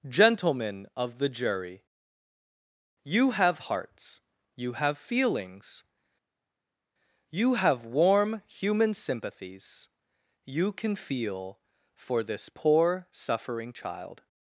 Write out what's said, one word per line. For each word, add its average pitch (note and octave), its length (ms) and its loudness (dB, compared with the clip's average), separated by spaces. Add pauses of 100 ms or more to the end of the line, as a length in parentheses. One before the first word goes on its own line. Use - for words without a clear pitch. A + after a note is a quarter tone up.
Gentlemen C3 800 4 (100)
of B2 220 -4
the C#3 100 2
jury; G2+ 540 -4 (1200)
you A#3 280 2
have F3+ 380 2
hearts, - 520 -6 (340)
you B2 180 -6
have D3 240 -2
feelings, A#2 880 -4 (1500)
you A#3 240 2
have D3+ 280 2
warm G3 600 4
human G#3+ 480 0
sympathies; G2+ 920 -8 (580)
you E3 260 -2
can G#3 220 -4
feel G2+ 640 -6 (380)
for A#2+ 260 -2
this G#2 260 -6
poor E3+ 640 2
suffering A#2 600 -4
child. F2+ 540 -12 (180)